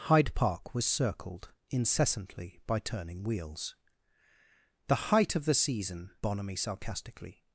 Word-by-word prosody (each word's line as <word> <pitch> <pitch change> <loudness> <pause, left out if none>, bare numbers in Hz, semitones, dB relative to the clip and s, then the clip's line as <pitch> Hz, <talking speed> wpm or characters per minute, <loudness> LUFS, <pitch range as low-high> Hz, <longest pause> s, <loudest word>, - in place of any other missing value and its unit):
Hyde 155 -4 +6
Park 90 +3 -1
was 120 -1 0
circled, 110 - -1 0.2
incessantly, 105 - +1
by 110 -1 0
turning 95 -4 -7
wheels. 85 -9 -5 1.1
"The - - +1
height 215 -2 +6
of 165 - 0
the 155 0 +3
season," 95 - +1
Bonamy 100 -2 -3
sarcastically. 90 - -6
105 Hz, 120 wpm, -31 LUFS, 90-125 Hz, 1.1 s, Hyde